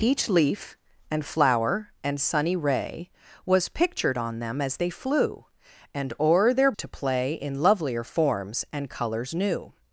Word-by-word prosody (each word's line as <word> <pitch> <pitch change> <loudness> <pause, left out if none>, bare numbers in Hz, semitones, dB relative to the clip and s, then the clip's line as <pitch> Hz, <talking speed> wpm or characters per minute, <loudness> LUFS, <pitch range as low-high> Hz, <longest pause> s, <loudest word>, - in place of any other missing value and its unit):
Each 265 +5 +3
leaf, 170 -2 +1 0.3
and 155 0 -1
flower, 145 - +2
and 145 0 -2
sunny 150 +5 +2
ray, 160 +2 -2 0.3
Was 185 -1 +3
pictured 345 - 0
on 115 -1 -4
them 120 +3 -4
as 135 -1 -2
they 175 0 0
flew, 265 - -1 0.5
And 140 -2 -4
o'er 180 - +5
their 270 +1 +5
to - - -6
play 130 0 -2
In 145 -2 -5
lovelier 155 - +3
forms 115 - -1
and 140 -2 -6
colors 115 +2 -4
new. 190 +4 -2
145 Hz, 150 wpm, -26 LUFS, 130-180 Hz, 0.5 s, o'er